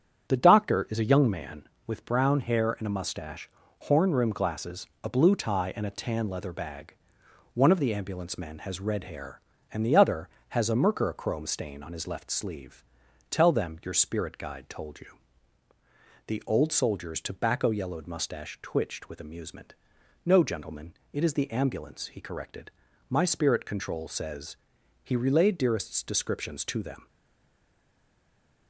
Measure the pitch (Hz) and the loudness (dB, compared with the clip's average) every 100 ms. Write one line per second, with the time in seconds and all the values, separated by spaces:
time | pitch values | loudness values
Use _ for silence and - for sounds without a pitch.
0 | _ _ _ 127 170 208 - 98 95 107 | _ _ _ 6 10 8 6 0 0 -2
1 | 110 139 127 90 71 76 - _ - 110 | 6 6 6 2 -6 -12 -16 _ -10 -8
2 | - 123 135 143 120 117 113 113 104 98 | -2 2 2 2 0 0 0 -2 -4 -4
3 | 90 - 78 80 - _ _ _ - 143 | -4 -8 -8 -12 -16 _ _ _ 2 4
4 | 190 135 117 104 92 80 90 90 - _ | 4 2 2 2 -2 -2 -10 -10 -14 _
5 | - 127 117 202 - 98 92 110 104 - | -2 4 6 4 0 0 0 -2 -6 -4
6 | - 113 107 92 90 90 80 71 73 _ | -4 -2 -2 -4 -6 -6 -8 -10 -16 _
7 | _ _ _ - _ 117 139 185 131 104 | _ _ _ -20 _ 4 6 6 2 0
8 | 92 90 87 - 80 78 98 92 98 104 | -4 -6 -6 -8 -8 -8 -8 -4 -2 -2
9 | 98 78 67 - _ _ _ 110 113 165 | -4 -10 -10 -14 _ _ _ -2 4 6
10 | 175 80 85 _ _ 123 107 113 185 214 | 6 4 -8 _ _ -2 2 2 2 2
11 | 95 - - 80 78 - 78 71 76 85 | -2 -2 -4 -4 -6 -6 -8 -10 -10 -10
12 | 87 82 - - 98 76 64 - _ _ | -6 -8 -6 -6 -6 -8 -12 -20 _ _
13 | _ _ _ - 170 131 85 80 - - | _ _ _ 4 4 4 -2 -6 -4 -2
14 | - 110 82 - 78 69 64 - 78 76 | 0 -2 -4 -6 -10 -10 -12 -10 -10 -12
15 | - - _ _ _ _ _ _ _ _ | -18 -20 _ _ _ _ _ _ _ _
16 | - - - 110 - 110 156 - 123 101 | -20 -20 -6 -6 0 2 2 2 0 0
17 | 85 80 - 95 113 127 120 107 92 82 | -4 -8 -8 -2 -2 2 0 0 -4 -6
18 | 73 85 - 76 76 - - 139 - - | -8 -8 -8 -8 -10 -12 -4 -2 -2 -8
19 | - - 78 82 80 - - - _ _ | -14 -14 -12 -10 -12 -14 -20 -20 _ _
20 | _ _ 170 185 147 82 80 76 80 - | _ _ 4 4 4 -4 -8 -10 -12 -18
21 | _ 143 160 139 135 117 135 90 73 - | _ -2 0 0 -2 0 0 -2 -10 -12
22 | - - - 85 67 - - _ _ _ | -12 -12 -10 -8 -8 -12 -16 _ _ _
23 | _ 131 175 - 147 120 - 104 - 82 | _ 0 0 2 2 2 0 -6 -4 -6
24 | 80 - 78 73 71 - _ _ _ _ | -6 -8 -6 -8 -12 -18 _ _ _ _
25 | - 123 127 143 196 185 123 110 - - | -4 0 2 4 4 2 0 0 -4 -8
26 | - - - 101 - 67 - 113 85 67 | -4 -4 -2 -4 -4 -8 -6 -6 -6 -10
27 | - _ _ _ _ _ _ _ _ _ | -18 _ _ _ _ _ _ _ _ _
28 | _ _ _ _ _ _ | _ _ _ _ _ _